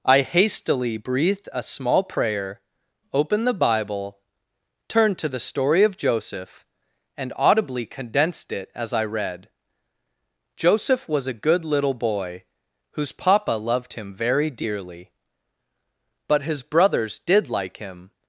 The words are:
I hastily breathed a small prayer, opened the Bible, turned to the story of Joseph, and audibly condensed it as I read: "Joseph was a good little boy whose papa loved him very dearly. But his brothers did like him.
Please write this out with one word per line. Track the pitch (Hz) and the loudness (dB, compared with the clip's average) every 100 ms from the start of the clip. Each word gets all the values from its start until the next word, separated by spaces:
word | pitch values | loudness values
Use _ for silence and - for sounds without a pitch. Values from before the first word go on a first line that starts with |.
I | - 139 | 6 4
hastily | 131 170 208 - - 135 123 110 | 4 2 2 0 0 0 0 -4
breathed | 127 127 170 196 - | -2 2 2 0 -6
a | 127 | -6
small | - - 127 156 | -6 -4 0 0
prayer, | 196 - 117 104 98 104 _ _ _ _ _ | 0 -2 0 0 -4 -10 _ _ _ _ _
opened | 135 151 208 240 | -2 0 0 0
the | |
Bible, | 202 131 110 104 101 98 _ _ _ _ _ _ _ _ | 2 2 2 0 -4 -6 _ _ _ _ _ _ _ _
turned | 226 220 190 | 2 2 0
to | 151 | -4
the | 127 | -2
story | - - 135 170 | -2 0 2 4
of | 208 185 | 2 2
Joseph, | 135 113 - 95 92 - _ _ _ _ _ - | 0 0 -2 -8 -10 -16 _ _ _ _ _ -10
and | 127 - | -8 2
audibly | 143 214 151 127 113 | 4 4 0 -6 -6
condensed | - 120 131 165 - - | -8 -2 0 0 -2 -6
it | 104 - | -8 -8
as | 113 113 | -8 -2
I | 117 | -2
read: | 110 107 98 90 98 _ _ _ _ _ _ _ _ _ _ - | -2 -2 -4 -6 -14 _ _ _ _ _ _ _ _ _ _ 0
"Joseph | 165 208 - 254 - | 2 2 2 -2 0
was | 151 131 | -2 -2
a | |
good | 113 151 175 160 | -2 2 2 2
little | 143 139 | 0 0
boy | 127 117 104 92 90 _ _ _ _ _ | 0 -2 -2 -4 -10 _ _ _ _ _
whose | - 147 | -6 -6
papa | - 185 208 - | -2 2 2 2
loved | 113 110 123 120 | -2 0 -2 -2
him | - 98 | -12 -10
very | 98 117 139 156 | -4 0 0 -2
dearly. | 120 113 104 90 87 92 _ _ _ _ _ _ _ _ _ _ _ - | -4 -6 -4 -8 -14 -18 _ _ _ _ _ _ _ _ _ _ _ -2
But | 147 | -2
his | 139 147 | 0 -6
brothers | - 160 190 143 110 - | 0 2 4 2 -2 -6
did | - 202 143 | 2 2 2
like | 110 98 - | -4 -4 -8
him. | 101 90 92 _ | -12 -12 -18 _